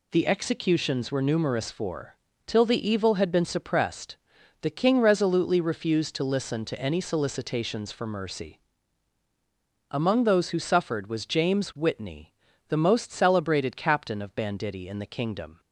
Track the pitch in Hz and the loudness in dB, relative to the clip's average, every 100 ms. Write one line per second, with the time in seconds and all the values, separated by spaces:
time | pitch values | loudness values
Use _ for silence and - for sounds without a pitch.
0 | _ 170 160 196 - 240 - 170 - 127 | _ 0 2 -2 -2 -2 2 2 2 -2
1 | 113 139 135 160 156 117 - - 104 76 | -2 0 2 2 2 -2 -4 -6 -6 -6
2 | 64 _ _ _ - 220 226 247 208 220 | -12 _ _ _ 0 2 4 2 0 2
3 | 220 190 190 175 175 175 - 165 98 - | 2 2 2 2 0 -4 -2 0 0 -4
4 | - - _ _ _ _ 156 - 254 262 | -16 -18 _ _ _ _ -6 2 4 6
5 | 226 202 196 185 175 180 165 156 165 156 | 6 4 4 2 2 0 0 -2 0 0
6 | 151 - 135 135 - 117 110 - 135 170 | 0 -4 -2 -2 -2 -6 -6 -6 -2 -2
7 | - 160 139 - - 123 113 110 104 - | -2 -2 -2 -4 -6 -4 -4 -6 -8 -8
8 | 113 104 95 - 78 - _ _ _ _ | -8 -6 -8 -10 -14 -16 _ _ _ _
9 | _ _ _ _ _ _ _ _ _ 143 | _ _ _ _ _ _ _ _ _ 0
10 | 170 233 226 185 170 170 - 175 - 110 | 2 2 4 2 2 -4 2 0 0 -6
11 | 98 113 - 160 170 202 190 139 160 - | -4 -8 -2 0 2 0 -2 -2 -2 -2
12 | 104 76 76 _ _ _ _ 156 165 233 | -10 -12 -18 _ _ _ _ 2 4 2
13 | - - 185 185 156 147 131 - 165 151 | -2 2 4 4 2 0 0 -2 0 0
14 | - 104 101 - 107 101 107 95 90 101 | -2 -8 -6 -4 -4 -4 -6 -8 -8 -8
15 | 101 - 117 92 78 80 _ | -8 -6 -6 -6 -12 -16 _